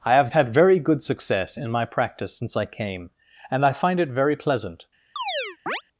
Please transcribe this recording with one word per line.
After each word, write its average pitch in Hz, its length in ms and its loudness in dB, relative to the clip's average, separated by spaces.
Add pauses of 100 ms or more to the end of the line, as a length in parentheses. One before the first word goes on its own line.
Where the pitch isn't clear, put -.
I 120 100 4
have 135 180 4
had 143 180 4
very 170 300 6
good 147 240 0
success 104 540 -2
in 120 120 -6
my 117 160 -2
practice - 500 -6
since - 220 -6
I 107 80 -2
came 92 460 -10 (400)
and 135 140 2
I 139 60 4
find 180 280 -2
it 165 100 0
very 135 260 0
pleasant. 104 520 -4 (1160)